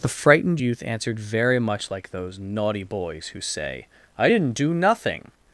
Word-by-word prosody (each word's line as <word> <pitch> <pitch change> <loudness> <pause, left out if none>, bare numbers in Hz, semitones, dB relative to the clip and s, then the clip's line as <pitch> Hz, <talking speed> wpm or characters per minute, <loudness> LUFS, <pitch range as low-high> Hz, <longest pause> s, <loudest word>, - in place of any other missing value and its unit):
The - - 0
frightened 155 +3 +5
youth 120 -3 -2
answered 115 0 -4
very 115 +4 +2
much 105 -4 -3
like 95 -1 -9
those 90 +1 -9
naughty 105 0 -3
boys 90 - -8
who - - -14
say 65 -2 -5 0.3
"I - - +5
didn't 170 - +4
do 145 +7 0
nothing!" 200 +7 +1
115 Hz, 175 wpm, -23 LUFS, 100-145 Hz, 0.3 s, frightened